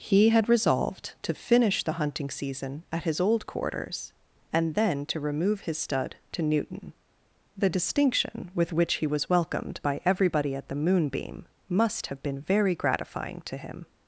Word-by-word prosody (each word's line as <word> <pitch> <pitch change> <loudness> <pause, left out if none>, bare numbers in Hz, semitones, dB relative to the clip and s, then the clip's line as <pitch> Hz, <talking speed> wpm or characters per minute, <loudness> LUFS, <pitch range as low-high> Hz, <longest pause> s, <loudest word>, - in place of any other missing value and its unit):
He 210 +2 +6
had 225 0 +4
resolved 235 -1 +2
to - - -2
finish 235 -4 +4
the 160 +1 -3
hunting 145 -2 -2
season 140 +2 -6
at 165 +1 -3
his 160 -1 0
old 220 +4 +2
quarters, - - -5 0.4
and 165 -1 +1
then 170 -10 +1
to 155 +1 -2
remove 160 +8 0
his 160 -2 -4
stud 135 -4 -2 0.2
to - - -3
Newton. 150 -2 -2 0.6
The 195 -1 +2
distinction 230 - +1
with 170 0 +1
which 170 +1 +3
he - - -2
was 150 -1 -1
welcomed 175 -2 0
by 145 -1 -1
everybody 175 -7 +2
at 135 - -9
the - - -4
Moonbeam 150 -3 0 0.2
must 210 +4 +1
have 140 0 -9
been 140 -1 -4
very 190 +4 +2
gratifying - - -2
to - - -5
him. - - -11
165 Hz, 165 wpm, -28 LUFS, 145-195 Hz, 0.6 s, He